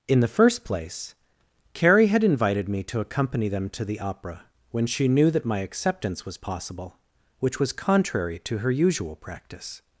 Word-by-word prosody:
In 135 -1 +5
the 120 - +4
first 235 - +4
place, 90 -6 -7 0.6
Carrie 205 +6 +7
had 220 +2 +3
invited 110 - +2
me 100 -1 -4
to 115 - -5
accompany 125 0 -2
them 95 -1 -4
to 115 +2 -7
the 105 0 -6
opera 95 -3 -9 0.3
when 115 - -1
she 130 +3 0
knew 145 +5 +5
that 160 -4 -1
my 110 -3 -2
acceptance 100 - -4
was - - -9
possible, 90 -1 -9 0.4
which 130 -1 -2
was 140 - +1
contrary 180 - 0
to 110 - -5
her 130 +5 0
usual 140 - 0
practice. - - -13
115 Hz, 175 wpm, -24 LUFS, 100-155 Hz, 0.6 s, Carrie